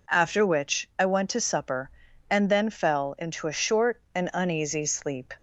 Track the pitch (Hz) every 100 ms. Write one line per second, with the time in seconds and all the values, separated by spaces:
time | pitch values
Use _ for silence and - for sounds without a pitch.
0 | - 175 170 202 208 151 143 - - -
1 | 190 190 196 240 - 156 147 131 131 -
2 | - - _ 202 196 202 214 - 165 147
3 | 139 - 170 - 160 147 - 220 240 233
4 | _ 185 180 170 180 160 151 151 147 -
5 | 147 131 127 -